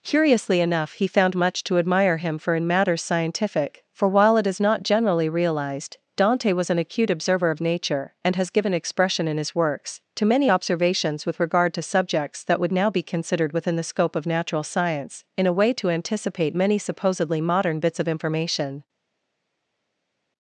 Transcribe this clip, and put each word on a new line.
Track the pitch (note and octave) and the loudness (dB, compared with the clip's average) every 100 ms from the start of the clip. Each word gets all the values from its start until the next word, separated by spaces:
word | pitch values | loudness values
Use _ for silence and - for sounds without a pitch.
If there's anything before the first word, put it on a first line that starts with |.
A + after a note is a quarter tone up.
Curiously | - D4 D#4 A3+ - F3+ | 0 2 4 4 2 2
enough | E3+ E3+ D3+ | 2 0 -2
he | - F#3+ | -2 0
found | G3+ F#3 | 2 2
much | F#3 F3+ - | 2 0 -2
to | - F3 | 0 0
admire | E3+ F#3 G3 D#3+ | 2 2 2 0
him | E3+ D#3 | -4 -4
for | - | -2
in | E3 E3+ | 0 2
matters | F3+ G3 E3 | 2 2 0
scientific, | - E3+ E3 - G#3 D#3+ C#3+ - _ | -2 -2 -2 -2 -2 -2 -4 -8 _
for | _ G3 | _ 2
while | G3 G#3 A3+ | 6 6 4
it | G3 | 0
is | F#3 | 0
not | G#3 A3 | 0 0
generally | - G#3 A3+ E3+ D#3+ | 0 2 2 2 0
realized, | E3 F3 D#3 C#3+ C#3 - - _ | 0 0 -2 -4 -8 -10 -18 _
Dante | - G3 B3 A3 | 0 2 2 0
was | F3+ F3+ | 0 0
an | E3+ | -2
acute | D#3+ - A3+ | -2 0 0
observer | D#3+ - F#3 E3+ | 0 0 2 2
of | D#3 | 0
Nature | E3 F3 - C#3+ C#3 _ | -2 -2 -2 -4 -4 _
and | F3+ | -2
has | F3+ F#3 | -2 0
given | G#3+ G3+ | 0 0
expression | F3 - - F#3+ - D#3+ | -2 -2 0 0 0 -2
in | D3+ | -2
his | D3+ | -2
works | E3+ D#3+ C3+ - - _ | 0 0 -2 -8 -16 _
to | - | -2
many | G#3+ B3+ C#4 | 2 4 4
observations | F#3 - E3+ F3 F#3+ E3 D3+ - | 2 0 0 0 0 -2 -4 -6
with | - | -2
regard | E3 F3+ F3 | 0 2 0
to | E3+ | -2
subjects | - F#3+ F#3 D#3+ C#3+ - | -2 0 0 -2 -4 -10
that | - E3+ | -2 0
would | E3+ | 2
now | F3+ G#3 | 2 0
be | F#3 | 0
considered | - E3+ E3 E3+ D#3 | -2 -6 -2 -2 0
within | E3 F3 | 0 -2
the | E3 | -2
scope | D#3+ - E3 | -4 -2 0
of | E3+ D#3+ | 0 -2
natural | E3 E3+ D#3+ | -2 -2 -4
science, | D3 F#3+ F3 D3+ C3+ - _ - | -2 -2 -2 -4 -8 -16 _ 0
in | F#3 | 0
a | |
way | F3 G#3+ | 4 2
to | B3+ F#3 | 2 0
anticipate | E3 - G#3+ G3+ F3+ D3+ | -2 -2 -4 -4 -2 -2
many | E3 G3 G#3 | 0 0 0
supposedly | - E3+ F#3+ F#3 D#3 D#3+ | -2 -2 -2 0 -2 0
modern | E3 F3+ F#3+ D#3 | 0 0 0 0
bits | E3 - | -2 -2
of | E3+ | -4
information. | D#3+ D#3+ D#3+ E3 - C#3 C#3 _ _ _ _ _ _ _ _ _ _ _ _ _ _ _ _ | -2 -2 -2 -2 -4 -6 -8 _ _ _ _ _ _ _ _ _ _ _ _ _ _ _ _